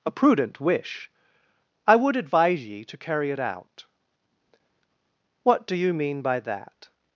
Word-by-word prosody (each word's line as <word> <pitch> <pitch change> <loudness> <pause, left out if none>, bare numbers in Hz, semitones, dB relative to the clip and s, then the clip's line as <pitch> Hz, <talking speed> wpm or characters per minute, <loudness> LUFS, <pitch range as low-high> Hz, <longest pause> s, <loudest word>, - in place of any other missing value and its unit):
"A - - -2
prudent 285 +2 +2
wish. 485 - -3 0.7
I 215 - +9
would 275 +4 +2
advise 170 - +2
ye 105 0 -13
to - - -16
carry 150 -3 -3
it 140 -1 -5
out." 130 - -8 1.6
"What 245 -2 +3
do 185 - -3
you 180 0 0
mean 145 -3 -4
by 130 -2 0
that?" 120 - -10
165 Hz, 145 wpm, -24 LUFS, 140-230 Hz, 1.6 s, I